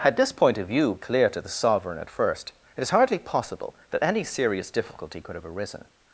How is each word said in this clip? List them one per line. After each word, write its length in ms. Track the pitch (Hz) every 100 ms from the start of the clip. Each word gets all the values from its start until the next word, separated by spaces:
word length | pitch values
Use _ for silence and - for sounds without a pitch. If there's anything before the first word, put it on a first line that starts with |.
Had 160 | 143 -
this 140 | 262
point 260 | - 143 110
of 100 | 90
view 280 | 127 139 92
clear 300 | - 127 113
to 120 | -
the 60 | -
Sovereign 500 | - 117 104 90 80
at 140 | 78
first, 400 | - 104 80 - _ _ -
it 40 |
is 100 | 127
hardly 280 | 202 254 202
possible 580 | - 135 - - - _ _
that 120 | -
any 220 | 160 214
serious 440 | 160 - 120 95 90
difficulty 520 | 117 - - 78 85
could 160 | - 87
have 80 |
arisen. 400 | 80 90 101 - - _ _